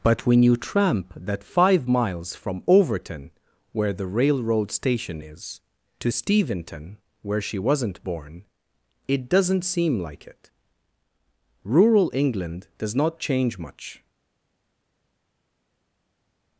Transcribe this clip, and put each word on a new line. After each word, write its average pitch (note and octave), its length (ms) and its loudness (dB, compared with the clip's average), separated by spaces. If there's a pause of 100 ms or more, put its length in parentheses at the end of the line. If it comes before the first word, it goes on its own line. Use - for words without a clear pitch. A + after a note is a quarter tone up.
But A#2 220 2
when B2 180 6
you A#2+ 140 6
tramp D#3+ 580 -2
that G2+ 280 -6
five F3 460 0
miles G2+ 480 -2
from F#2 300 -6
Overton, G#2+ 680 2 (400)
where G#2 220 0
the F#2+ 120 -6
railroad A2+ 680 0
station A#2 500 -4
is, D#2 400 -16 (400)
to A#2+ 100 0
Steventon, G#2 920 -2 (240)
where G#2 200 -2
she - 160 -6
wasn't A2+ 460 -2
born, E2 400 -8 (640)
it C3+ 220 -2
doesn't F#3 340 2
seem E3 380 -2
like D#2 260 -12
it. - 240 -20 (1120)
Rural F#3+ 500 4
England G2 540 -2 (100)
does G#2+ 160 -6
not D3+ 260 0
change B2+ 380 -2
much. - 460 -14 (2500)